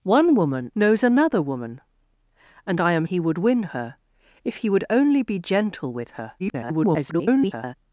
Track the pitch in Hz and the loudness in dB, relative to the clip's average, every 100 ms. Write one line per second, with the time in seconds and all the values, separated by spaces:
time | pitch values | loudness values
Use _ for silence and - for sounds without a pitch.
0 | 185 247 339 262 151 131 123 214 208 214 | 4 4 6 4 2 -2 -6 0 2 4
1 | 247 247 311 214 143 131 117 120 _ _ | 4 4 4 0 -2 -6 -8 -14 _ _
2 | _ _ _ _ _ _ - 175 175 165 | _ _ _ _ _ _ -4 0 2 2
3 | 165 180 165 160 214 247 180 127 117 - | 0 -2 -2 0 0 0 -2 -8 -10 -14
4 | _ _ _ _ 247 - 220 196 - 233 | _ _ _ _ -10 -6 -2 0 2 2
5 | 285 285 233 196 - 190 214 - 131 120 | 4 2 0 -6 -2 -2 -2 -6 -8 -8
6 | 117 - 113 _ 190 135 117 156 180 156 | -10 -12 -14 _ -8 -6 -6 0 0 0
7 | 143 165 156 269 190 117 123 123 _ | -2 -4 0 0 0 -4 -12 -14 _